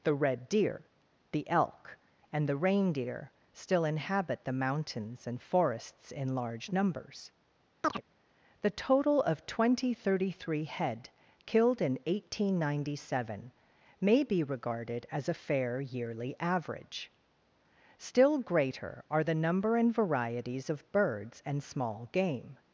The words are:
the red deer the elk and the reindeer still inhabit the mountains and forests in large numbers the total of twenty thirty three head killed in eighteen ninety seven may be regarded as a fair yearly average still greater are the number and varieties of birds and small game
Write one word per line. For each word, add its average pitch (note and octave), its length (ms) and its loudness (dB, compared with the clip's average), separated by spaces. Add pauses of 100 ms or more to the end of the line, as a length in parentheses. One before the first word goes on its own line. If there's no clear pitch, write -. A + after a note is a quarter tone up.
the D#3 120 2
red C3 340 -2
deer G3 340 0 (480)
the D3+ 160 -4
elk - 500 0 (360)
and D3+ 160 0
the C#3+ 60 0
reindeer D3 760 0 (220)
still E3+ 320 0
inhabit D#3 600 -2
the C3 80 -2
mountains C3 720 -4
and A#2+ 120 -6
forests - 720 -2
in C3+ 220 -4
large A#2+ 380 -6
numbers F#3 580 -4 (1300)
the G#3 80 2
total C#4+ 540 4
of - 240 0
twenty B3 460 2
thirty F#3+ 400 2
three D#3 320 -2
head B2+ 440 -4 (380)
killed A#3 340 4
in C3 240 2
eighteen F#3+ 540 0
ninety D3 500 -2
seven A#2 420 -4 (480)
may G#3+ 220 6
be F#3+ 220 2
regarded A#2+ 680 -4
as D3 160 -4
a E3+ 60 0
fair C3 480 -2
yearly A#2+ 640 -6
average - 680 -4 (840)
still C#4 420 4
greater D3 680 -2
are D#3 140 2
the D#3+ 120 0
number F#3+ 420 2
and A#3 180 4
varieties B2 760 -2
of D3+ 220 -6
birds A#2+ 540 0
and C#3+ 180 -2
small A#2+ 480 -6
game E3 460 -2 (160)